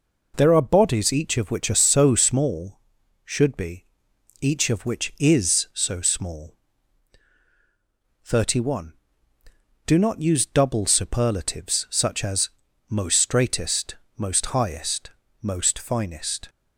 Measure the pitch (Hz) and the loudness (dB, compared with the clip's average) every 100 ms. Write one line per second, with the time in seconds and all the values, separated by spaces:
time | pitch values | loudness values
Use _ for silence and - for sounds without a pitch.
0 | _ _ _ - 147 160 131 185 214 117 | _ _ _ 2 6 6 6 4 4 2
1 | - 135 165 - 101 113 - - - 143 | 0 -2 -2 -4 -2 -4 -2 2 4 6
2 | 143 113 - 127 147 82 95 - _ _ | 6 6 2 2 0 -4 -10 -16 _ _
3 | _ _ - - 143 - 87 87 _ _ | _ _ -12 0 0 0 -10 -10 _ _
4 | _ _ _ _ 139 147 - 110 - 113 | _ _ _ _ -2 0 -2 -2 -2 -6
5 | - - 143 156 90 - - - - 90 | -6 0 4 4 2 -2 -2 -6 -6 -2
6 | - - 92 78 76 _ _ _ _ _ | -2 -2 -6 -10 -16 _ _ _ _ _
7 | _ _ _ _ _ _ _ _ _ _ | _ _ _ _ _ _ _ _ _ _
8 | _ _ - 120 104 127 117 123 80 _ | _ _ -2 0 2 -2 -2 -6 -10 _
9 | _ _ _ _ - _ _ _ - 160 | _ _ _ _ -20 _ _ _ 0 2
10 | 220 - 160 147 - 147 135 113 98 - | 2 0 0 0 2 0 2 0 0 0
11 | - 120 120 98 - - - - - - | 0 0 0 -2 -6 -10 -6 -6 -4 -2
12 | 113 - 101 98 - _ _ _ _ 107 | -2 -2 -4 -2 -4 _ _ _ _ -4
13 | 90 - - 123 127 - 82 - - - | 0 0 2 2 0 -2 -4 -6 -6 -16
14 | _ - 98 90 - 131 107 76 - - | _ -10 -4 -2 -2 -2 -2 -4 -8 -8
15 | - _ _ _ 107 90 - - - 120 | -10 _ _ _ -6 -2 -4 -4 -4 -4
16 | 98 80 - - - _ _ | -4 -8 -8 -10 -12 _ _